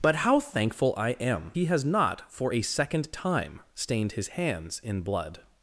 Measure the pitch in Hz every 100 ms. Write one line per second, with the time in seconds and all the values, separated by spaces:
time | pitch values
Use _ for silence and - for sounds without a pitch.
0 | 156 156 233 269 - - 110 - 131 -
1 | 113 123 127 98 82 175 170 170 135 208
2 | 123 - - - 127 120 104 - 143 160
3 | 147 - 185 165 73 78 - - - 113
4 | 107 - 98 - 170 87 82 - 113 98
5 | 90 98 78 85 - _